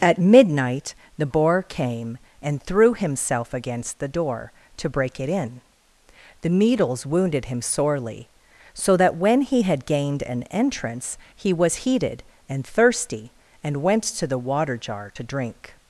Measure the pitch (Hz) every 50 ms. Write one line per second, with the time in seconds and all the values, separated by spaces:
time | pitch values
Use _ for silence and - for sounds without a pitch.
0 | 185 170 165 - 175 190 226 262 262 180 147 143 131 123 123 143 - - - -
1 | - - - - 151 135 117 156 156 160 175 185 185 _ - - 143 123 120 117
2 | 117 113 117 - - _ _ - - 147 147 135 - - 180 202 226 240 233 -
3 | 208 156 139 - - - 135 120 117 - - 127 117 127 120 120 117 - - _
4 | 147 139 - 170 165 143 120 113 117 113 _ - _ _ - - - 156 - 147
5 | 131 127 - - 135 139 185 196 143 117 127 123 _ _ _ _ _ _ _ _
6 | _ _ _ - - - - _ - 165 175 185 208 233 254 214 175 120 127 120
7 | - 139 151 180 190 180 147 135 120 - 131 120 120 - - - 143 151 147 139
8 | 120 113 107 107 113 _ _ _ _ _ _ _ - - _ - - - 185 180
9 | 185 175 - 160 180 208 240 269 277 - 269 247 214 190 160 135 - - 151 143
10 | 143 143 143 139 - - 123 120 120 - - 190 254 277 - - - 113 117 123
11 | - - - - - - _ - - 202 180 160 175 165 - - - 254 262 233
12 | 156 - - - - - _ _ _ - - 135 127 - - - 226 247 233 -
13 | - - 117 107 110 117 _ _ _ _ _ _ - 151 147 143 143 185 208 226
14 | 214 - - - 175 135 135 127 123 127 139 147 160 147 123 113 - - 110 101
15 | 104 101 _ - 123 117 139 139 127 113 - _ - - - _ _